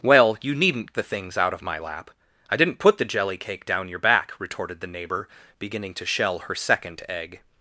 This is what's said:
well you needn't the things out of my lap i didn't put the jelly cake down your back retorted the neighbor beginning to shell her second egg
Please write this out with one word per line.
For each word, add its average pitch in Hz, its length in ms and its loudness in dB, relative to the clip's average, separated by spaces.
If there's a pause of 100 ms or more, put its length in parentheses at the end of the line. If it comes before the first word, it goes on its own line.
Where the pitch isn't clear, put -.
well 120 380 10
you 139 140 -4
needn't 143 400 0
the 107 80 -2
things 95 340 -6
out 92 160 2
of 87 80 -10
my 85 180 -4
lap 80 320 -10 (380)
i - 80 0
didn't 160 220 2
put - 180 -8
the 120 80 -2
jelly 98 320 -4
cake - 280 -10
down 92 240 -4
your 87 100 -10
back 110 400 0
retorted 90 420 -8
the 92 60 -8
neighbor 90 400 -6 (320)
beginning 104 360 -6
to - 100 -8
shell 95 340 0
her - 160 -8
second - 540 0
egg 87 320 -8 (200)